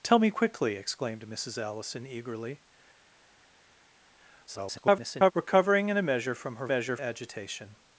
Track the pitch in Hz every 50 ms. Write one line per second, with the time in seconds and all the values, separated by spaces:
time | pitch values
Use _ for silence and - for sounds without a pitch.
0 | - - 233 233 220 214 196 - 233 220 - - 143 113 101 98 98 - - -
1 | 139 117 110 110 113 107 110 - - 120 110 123 110 107 104 110 107 - - 127
2 | 117 135 127 117 120 127 113 110 113 117 143 - _ _ _ _ _ _ _ _
3 | _ _ _ _ _ _ _ _ _ _ _ _ _ _ _ _ _ _ _ _
4 | _ _ _ _ - - - - _ - - 98 98 98 - - - 202 202 190
5 | 117 - - 135 190 190 - 175 - - - 190 180 196 202 202 202 208 202 202
6 | 190 151 131 120 110 127 120 - - 139 120 113 135 123 135 123 113 127 127 123
7 | 139 120 117 - 120 - - 113 98 95 - - 107 101 104 _ _ _ _